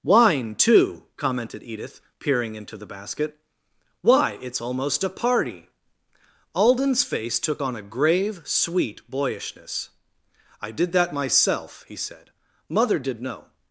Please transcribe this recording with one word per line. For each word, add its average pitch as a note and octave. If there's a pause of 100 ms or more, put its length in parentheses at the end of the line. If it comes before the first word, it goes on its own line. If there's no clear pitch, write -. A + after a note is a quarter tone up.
"Wine, D3+
too," C3 (100)
commented B2+
Edith, A2+ (180)
peering A#2+
into G#2+
the G#2
basket. G2+ (640)
"Why, E3
it's B2+
almost B2+
a F#3+
party!" F#3 (840)
Alden's B3
face A#2
took D3
on C3
a G#2+
grave, D#3+
sweet E3+ (100)
boyishness. A2+ (720)
"I G#2+
did D#3
that F3+
myself," C#3
he G#2
said. - (380)
"Mother G3+
did B2
know. A2+ (260)